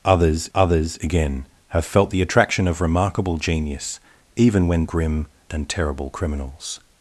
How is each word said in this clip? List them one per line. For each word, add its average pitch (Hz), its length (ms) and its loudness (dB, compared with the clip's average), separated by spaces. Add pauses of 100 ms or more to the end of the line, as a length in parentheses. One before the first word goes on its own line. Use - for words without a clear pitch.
Others 82 500 2
others, 85 500 0
again, 76 420 -2 (240)
have 85 160 -2
felt 101 240 2
the 92 120 0
attraction 98 440 2
of 85 160 0
remarkable 90 560 0
genius, 76 600 -4 (360)
even 101 320 4
when 82 160 2
grim 78 440 -2 (240)
and 76 180 -4
terrible 71 420 -4
criminals. 69 680 -8 (200)